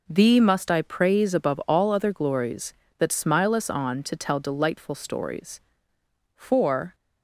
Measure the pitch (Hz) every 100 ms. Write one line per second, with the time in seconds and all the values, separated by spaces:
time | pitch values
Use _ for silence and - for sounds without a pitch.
0 | _ 165 220 240 220 190 - 165 - -
1 | 185 202 208 175 147 143 - 160 208 202
2 | 208 196 143 131 120 - - _ _ _
3 | 160 - 165 156 196 226 - 143 131 127
4 | 143 160 - 143 143 139 156 - - 143
5 | - - 71 - - - _ _ _ _
6 | _ _ _ _ - 262 170 131 175 _
7 | _ _